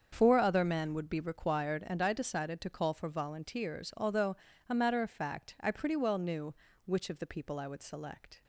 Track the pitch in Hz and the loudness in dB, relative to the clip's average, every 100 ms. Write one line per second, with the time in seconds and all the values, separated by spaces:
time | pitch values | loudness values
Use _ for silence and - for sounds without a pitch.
0 | _ - 226 247 208 180 175 165 156 156 | _ 6 8 8 6 4 4 2 0 -4
1 | 151 160 165 160 170 151 147 156 - 175 | -2 -4 -4 -2 0 0 0 -2 -2 0
2 | 185 226 254 170 156 165 185 - 160 156 | 0 0 -2 -2 -4 -6 -8 0 0 0
3 | 165 156 147 156 160 240 196 151 - - | -4 -4 -4 -6 -8 -4 -4 -6 -10 -4
4 | 214 208 196 190 - - - 240 240 240 | 0 2 0 -2 -14 -20 -2 2 2 2
5 | 226 - 147 147 - - 214 - 302 311 | -2 -4 -6 -6 -14 -4 -4 -2 -2 2
6 | 233 196 175 160 147 - - _ - 185 | 2 0 0 -2 -6 -10 -20 _ -2 -2
7 | - 156 - 165 143 143 139 139 - 151 | -2 -8 -6 -8 -6 -6 -6 -8 -10 -10
8 | 147 - - - | -10 -12 -18 -20